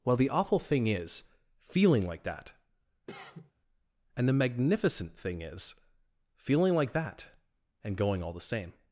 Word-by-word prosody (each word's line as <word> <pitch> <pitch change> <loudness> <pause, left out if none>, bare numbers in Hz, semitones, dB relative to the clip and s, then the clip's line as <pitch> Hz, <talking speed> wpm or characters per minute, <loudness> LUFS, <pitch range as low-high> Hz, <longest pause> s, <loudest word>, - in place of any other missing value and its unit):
"Well 125 -1 +4
the 130 +2 +3
awful 190 +7 +2
thing 145 -8 0
is 90 -6 -2 0.4
'feeling 175 - +4
like 85 -2 -9
that.'" - - -8 1.6
"And 125 +1 +1
the 130 - +4
magnificent 130 - +2
thing 90 -3 -7
is 80 - -5 0.6
'feeling 175 +7 +3
like 150 -5 +1
that,' 160 0 -4 0.5
and 100 -2 -5
going 100 -3 0
all 85 0 -7
the 85 - -12
same. - - -4
125 Hz, 140 wpm, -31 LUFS, 95-160 Hz, 1.6 s, Well